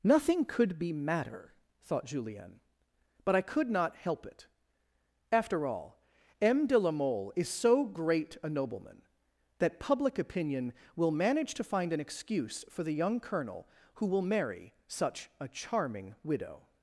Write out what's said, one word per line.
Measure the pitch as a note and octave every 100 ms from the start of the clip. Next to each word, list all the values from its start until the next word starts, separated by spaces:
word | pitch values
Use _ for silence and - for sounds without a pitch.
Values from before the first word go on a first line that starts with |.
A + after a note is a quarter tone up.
Nothing | F#3+ D4 - F4
could | C#4 - A#3 D#3+
be | E3+
madder," | D3+ D3 E3 - - - _ _ _
thought | - C#3+
Julien," | B2 C#3 A2+ G2+ F2+ - _ _ _ _ _ _
but | -
I | F#3
could | - D4+ C4+
not | G3 E3
help | - F3+ D3+
it. | G#2 - - _ _ _ _ _ _ _ _
After | A3+ A3 F3 C#3+
all, | G2 D2 _ _ _ _ _
M. | G#3+ C4+
de | D4 B3
la | F3
Mole | D3+ C#3 A2 G2
is | F3+ E3+
so | - - B3+
great | B3+ F3 E3 E3 D3+ -
a | D#3
nobleman | D3 C3 A2 - - _ _ _ _ _ _
that | F3 -
public | - C4+ C#4 -
opinion | - F#3 D#3 C3 B2 - -
will | - E3
manage | D#3 G3 D4 D4
to | -
find | - G3 F3
an | D#3+
excuse | C#3+ - - G#3 A2+ - -
for | -
the | D#3+
young | D3+ F3+ A#3
colonel | - F#3 A#2 F#2 - _ _
who | - G#3
will | G3
marry | F#3 G#3+ C3 F2+ - _ _
such | - D3 - - _
a | C3+
charming | - - A3+ C#3+ G#2 F#2+ G#2+
widow. | D3+ C#3+ D#2+ C#2 _ _